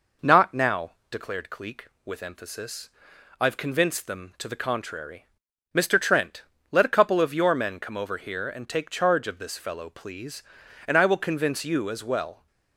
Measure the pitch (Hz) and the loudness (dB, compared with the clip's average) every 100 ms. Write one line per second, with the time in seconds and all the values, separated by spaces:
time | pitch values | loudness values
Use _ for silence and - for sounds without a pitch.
0 | _ _ 135 165 190 127 131 95 85 _ | _ _ 8 8 8 2 0 0 -6 _
1 | _ 120 - 95 - - 101 120 - _ | _ -12 -8 -8 -8 -12 -12 -12 -20 _
2 | - 92 90 87 90 - 110 - - _ | -12 -10 -10 -12 -14 -12 -10 -12 -14 _
3 | - - - - 131 - 143 135 175 - | -20 -20 -20 0 0 0 -4 0 0 0
4 | - 95 90 _ 117 117 131 117 - 85 | -8 -10 -12 _ -10 -6 -4 -4 -4 -10
5 | 76 87 _ _ _ _ _ 165 175 196 | -12 -14 _ _ _ _ _ -2 2 2
6 | - 175 87 - _ _ _ 160 254 - | 4 2 2 -10 _ _ _ 2 4 4
7 | 208 180 156 147 180 151 104 92 - 104 | 4 4 2 2 2 2 -2 -4 -8 -6
8 | 101 92 - 92 113 - 123 160 156 - | -6 -6 -6 -8 -8 -10 -6 -6 -6 0
9 | 180 170 117 90 92 - - 85 82 - | 2 2 0 -8 -12 -8 -8 -8 -10 -12
10 | 104 92 131 - _ - - - - 156 | -12 -12 -12 -14 _ -20 -20 -14 2 4
11 | 190 190 - 156 151 135 147 160 101 110 | 4 2 0 0 0 -2 -2 -2 -2 -6
12 | 107 123 80 - _ _ _ | -2 -2 -2 -10 _ _ _